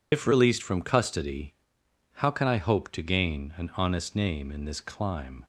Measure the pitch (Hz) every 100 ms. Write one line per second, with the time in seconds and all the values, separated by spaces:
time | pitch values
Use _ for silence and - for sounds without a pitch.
0 | _ 147 - 127 123 113 - 92 - 127
1 | - 90 71 71 71 _ _ _ _ _
2 | _ - 143 139 131 117 - 101 - -
3 | 80 92 87 73 71 82 87 - 92 87
4 | - 104 101 78 69 73 73 - - -
5 | 104 82 67 65